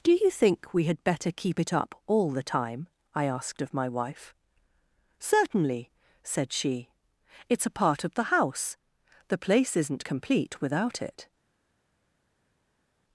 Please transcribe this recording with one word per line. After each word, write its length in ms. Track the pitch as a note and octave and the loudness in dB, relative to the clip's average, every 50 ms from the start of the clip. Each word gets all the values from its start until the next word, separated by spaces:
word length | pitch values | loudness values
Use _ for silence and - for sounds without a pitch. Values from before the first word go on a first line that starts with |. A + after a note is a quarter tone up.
| _ | _
"Do 100 | E4 F4 | 4 4
you 180 | F#4+ G#4+ F#4+ | 6 4 2
think 420 | - - A#3+ G3+ F3 - - - - | 2 4 4 4 4 2 -4 -2 -2
we 120 | F3+ D#3+ | 0 0
had 180 | E3 F3 - _ | 0 -2 0 _
better 280 | F3+ E3+ - - F3 | 0 0 0 -2 -6
keep 300 | - - - F#3 D#3+ - | -6 -2 -4 -2 0 0
it 140 | E3 - F3+ | -2 0 0
up 280 | D#3 - - - _ _ | -2 -2 -4 -10 _ _
all 260 | - G#3 A3 F#3+ D3+ | 0 2 2 2 2
the 120 | C3 C3 - | -2 -4 -4
time?" 440 | - - C#3 A#2+ A#2 A#2 B2 E3+ _ _ _ _ _ _ | -2 -2 -2 -2 -2 -6 -10 -12 _ _ _ _ _ _
I 120 | D3+ D3 | -2 -2
asked 340 | C#3 B2+ B2+ - - - - | -2 -2 -4 -6 -10 -8 -8
of 140 | C#3+ - - | -8 -4 -2
my 160 | C3 C3 B2+ | -2 -2 -2
wife. 440 | A#2+ B2 A#2+ B2+ E3 - - - - _ _ _ _ _ _ _ _ _ _ _ _ _ _ _ _ | -2 -4 -6 -6 -8 -16 -20 -20 -20 _ _ _ _ _ _ _ _ _ _ _ _ _ _ _ _
"Certainly," 760 | _ - - G#4 G#4+ G4+ - - G3+ D#3 C3+ B2 A#2+ A#2+ _ _ _ _ _ _ _ _ | _ -2 2 4 4 4 4 2 2 2 2 0 -4 -8 _ _ _ _ _ _ _ _
said 300 | - - D3+ C#3 C3 - | -6 -2 -2 -2 -2 -4
she. 380 | - - C#3+ B2+ B2 A#2+ _ _ _ _ _ _ _ _ _ - - - _ | -2 -2 -2 -2 -2 -6 _ _ _ _ _ _ _ _ _ -20 -20 -2 _
"It's 160 | A#3+ - - | 0 0 0
a 100 | A3 _ | -6 _
part 300 | - G#3 E3 D3 - - | 2 2 2 2 2 -4
of 80 | E3 _ | -4 _
the 180 | - A3+ - | -2 0 2
house. 460 | F4+ F4 A3 C3+ - - - - - _ _ _ _ _ _ _ _ - _ | 2 2 2 2 0 -6 -8 -8 -10 _ _ _ _ _ _ _ _ -20 _
The 100 | _ G3 | _ -4
place 380 | F#3 - F#3 G3 B3+ C4 - - | -2 2 2 4 4 4 2 0
isn't 300 | F3 D3+ C#3 C#3+ - - | -2 0 0 -4 -6 -4
complete 580 | - D3+ C3 - - F3+ - - - - - | -4 -6 -6 0 0 0 0 0 -2 -6 -6
without 400 | D3+ C3+ C#3+ D#3+ G#3+ A#3+ - - | -4 -2 0 0 -2 -2 -4 -6
it." 280 | - - _ - - _ _ _ _ _ _ _ _ _ _ _ _ _ _ _ _ _ _ _ _ _ _ _ _ _ _ _ _ _ _ _ _ _ _ _ _ _ | -8 -10 _ -16 -20 _ _ _ _ _ _ _ _ _ _ _ _ _ _ _ _ _ _ _ _ _ _ _ _ _ _ _ _ _ _ _ _ _ _ _ _ _